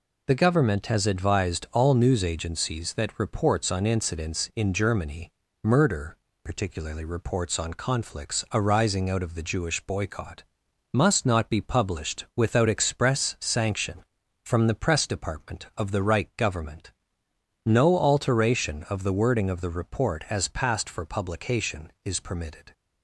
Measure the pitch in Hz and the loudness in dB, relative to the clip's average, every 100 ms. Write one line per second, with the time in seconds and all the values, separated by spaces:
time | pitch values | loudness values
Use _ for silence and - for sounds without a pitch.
0 | _ _ - 131 180 175 120 101 - 110 | _ _ -2 4 4 6 4 2 0 2
1 | 101 92 98 101 90 85 - 120 135 127 | 2 2 2 4 2 -2 -2 2 4 6
2 | 123 123 90 80 82 82 - 80 85 - | 6 4 0 -2 -6 -4 -6 -6 -6 -4
3 | 107 - 101 - 156 92 - 92 107 113 | -6 -4 -6 0 0 0 -2 0 2 0
4 | - 80 80 80 - - 101 92 110 113 | -2 -6 -6 -6 -6 -2 0 2 2 2
5 | 78 78 82 _ _ _ 107 127 151 82 | -2 -10 -14 _ _ _ 2 4 4 0
6 | 78 - _ _ - - 92 - 78 78 | -8 -16 _ _ -10 -4 -4 -4 -8 -8
7 | 80 85 - 92 87 - 82 82 - 123 | -6 -8 -4 -4 -4 -4 -6 -6 -2 -2
8 | 107 - 73 - - 117 101 104 113 95 | -4 -12 -8 -8 -2 0 2 2 2 0
9 | 92 95 90 82 80 98 85 - - 95 | -2 -2 -4 -8 -6 -4 -4 -6 -4 -6
10 | 101 - - - _ _ _ _ _ 117 | -4 -8 -12 -16 _ _ _ _ _ 2
11 | 185 - 127 113 110 107 - 127 101 82 | 4 4 2 2 2 -2 0 0 0 -4
12 | 76 - - - 110 120 110 101 - - | -6 -10 -8 -2 2 4 2 2 -2 2
13 | 123 135 - - - 123 110 101 - - | 0 2 -4 -6 -4 0 0 -2 -6 -10
14 | _ _ _ _ - 117 113 107 - 151 | _ _ _ _ 0 2 2 2 2 2
15 | - 98 - 76 - 92 - - 104 101 | 0 -4 -6 -8 -10 -14 -12 -6 -2 0
16 | 98 107 90 - 110 92 78 78 - _ | 2 2 0 -2 -2 -2 -8 -12 -20 _
17 | _ _ _ _ _ _ 113 113 156 180 | _ _ _ _ _ _ 2 6 6 4
18 | 143 143 - 117 110 123 - 76 - 98 | 4 2 2 2 4 2 -2 -8 -6 -4
19 | 95 95 117 120 95 90 90 85 85 - | 0 2 2 2 0 -2 -4 -6 -8 -2
20 | 123 78 - 104 - - 127 110 - - | -2 -2 -4 -4 -4 -2 -2 -2 -4 -10
21 | 82 - 90 82 - 120 - 76 78 _ | -6 -6 -6 -8 -4 -2 -4 -8 -16 _
22 | 101 90 - 87 80 - - _ _ _ | -6 -6 -6 -8 -8 -12 -20 _ _ _